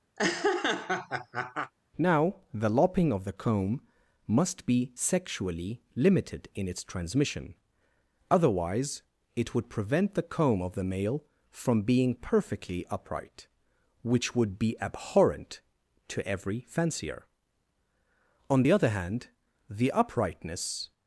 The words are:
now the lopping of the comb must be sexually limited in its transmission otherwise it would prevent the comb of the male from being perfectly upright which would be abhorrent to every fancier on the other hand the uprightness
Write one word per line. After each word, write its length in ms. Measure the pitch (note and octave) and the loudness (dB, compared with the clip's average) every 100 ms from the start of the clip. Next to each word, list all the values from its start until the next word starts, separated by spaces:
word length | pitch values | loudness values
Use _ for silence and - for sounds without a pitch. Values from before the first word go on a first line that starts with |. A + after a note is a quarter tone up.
| _ - - - G4+ F4+ B3+ F#3 - F#3 - C3+ - A#2+ - D#3 C3+ _ _ - | _ -4 -2 0 0 0 -2 -4 -4 -6 -4 -8 -6 -8 -8 -8 -10 _ _ 0
now 380 | F3 D#3 E3+ - _ | 4 4 2 -2 _
the 160 | G#2+ A2 | -2 2
lopping 440 | A2+ F#3 F#3 E3 | 4 4 4 2
of 120 | G2+ | 2
the 80 | F#2+ | -4
comb 480 | - A#2+ G#2+ F#2+ B2+ _ _ _ _ - | -4 0 0 0 -2 _ _ _ _ 0
must 380 | A2 C#4 - | 2 2 -2
be 260 | - B2 B2 | 0 0 0
sexually 880 | - - F3+ F#3 - F#2 E2+ F2+ B2+ _ | -4 -2 -2 -2 -6 -4 -4 -6 -10 _
limited 540 | - D#3 F3+ - - - | 2 4 4 0 -12 -10
in 120 | - F#2 | -6 -6
its 180 | F2 | -6
transmission 720 | - F#2+ E2+ B2+ C#3+ - C#2+ - _ _ _ _ _ _ _ | -8 -8 -2 0 0 -4 -12 -18 _ _ _ _ _ _ _
otherwise 720 | F#3 D#3+ F#2 E2+ G#2 C#3 - _ _ _ - | 4 4 2 0 -2 -4 -8 _ _ _ -4
it 180 | A#2 | -2
would 140 | B2 - | -2 -2
prevent 460 | - G2+ D3+ G3+ | -6 0 0 2
the 80 | - | -2
comb 400 | - - D3 G2 | -4 0 2 2
of 100 | F2+ | 0
the 120 | F#2+ | -4
male 400 | F#2 F#2 G2+ D3 _ _ _ | -4 -2 -2 -2 _ _ _
from 320 | - - A2+ | -6 2 2
being 320 | G2+ B2+ B2+ | 4 2 2
perfectly 760 | A#2+ - A3 - G2+ - F2 - | -2 0 0 0 -8 -6 -8 -6
upright 580 | G2 - D2 - - - _ _ _ _ _ | -8 -6 -8 -8 -20 -20 _ _ _ _ _
which 320 | A#2 B2 - B2 | 0 0 2 0
would 220 | A2 F#2+ | 0 2
be 220 | A2+ A2+ | -2 -2
abhorrent 840 | G2 - - G3+ D3+ D2 - - _ _ _ _ - | -8 -8 0 4 4 2 -12 -18 _ _ _ _ -8
to 180 | - F#2+ | -6 -4
every 380 | G2 G2 A2+ - | -4 -4 -6 -4
fancier 580 | - E3+ - D2+ A#1 _ _ _ _ _ _ _ _ _ _ _ _ _ | -2 -2 -4 -8 -10 _ _ _ _ _ _ _ _ _ _ _ _ _
on 140 | C3+ | 4
the 100 | B2+ | 6
other 180 | G3 C3 | 4 2
hand 380 | G#2 F2 A#2 - _ _ _ _ | 0 -4 -6 -8 _ _ _ _
the 200 | G#2 B2+ | -2 0
uprightness 960 | G3+ A#3 - G2 - E2 F2 - - - _ | 2 0 0 -2 -4 -10 -8 -8 -10 -12 _